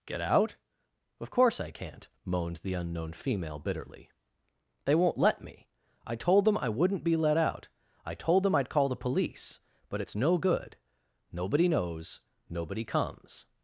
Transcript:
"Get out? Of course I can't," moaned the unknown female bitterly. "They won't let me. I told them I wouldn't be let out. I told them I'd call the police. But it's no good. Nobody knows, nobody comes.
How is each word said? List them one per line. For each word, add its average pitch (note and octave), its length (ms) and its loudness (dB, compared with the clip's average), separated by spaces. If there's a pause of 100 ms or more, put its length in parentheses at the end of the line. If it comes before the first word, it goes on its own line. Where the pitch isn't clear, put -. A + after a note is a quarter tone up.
"Get - 160 -6
out? B2+ 340 2 (640)
Of A#2+ 100 -8
course B3 300 4
I E2 120 -6
can't," - 380 -10 (160)
moaned F2 320 0
the F#2 160 -4
unknown E2+ 400 -4
female E2 460 -4
bitterly. D#2+ 520 -6 (720)
"They C#3+ 100 4
won't E3+ 220 2
let C3 240 2
me. - 280 -16 (360)
I A#2+ 100 -4
told F#3+ 300 4
them G#3 120 4
I B2+ 120 0
wouldn't D#3+ 340 0
be E3 120 2
let D#3 220 2
out. D#3 320 0 (360)
I E2+ 100 -4
told F3+ 280 4
them F#3+ 120 2
I'd C#3+ 140 0
call C#3 200 2
the C#3+ 60 -2
police. - 640 -4 (300)
But G2+ 120 -4
it's - 160 -6
no D3 220 2
good. - 400 0 (540)
Nobody A2 360 2
knows, F2 540 -2 (260)
nobody E2+ 380 -4
comes. - 600 -4 (160)